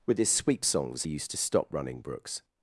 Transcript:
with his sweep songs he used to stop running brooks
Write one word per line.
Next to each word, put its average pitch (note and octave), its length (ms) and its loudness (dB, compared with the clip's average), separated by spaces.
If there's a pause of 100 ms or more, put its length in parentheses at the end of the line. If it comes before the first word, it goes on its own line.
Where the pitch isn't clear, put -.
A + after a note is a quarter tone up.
with A#2 120 4
his A2 120 4
sweep - 360 2
songs B1+ 380 0
he - 80 -2
used D2 240 -4
to - 40 -6
stop - 360 0
running C2 280 -4
brooks - 420 -10 (200)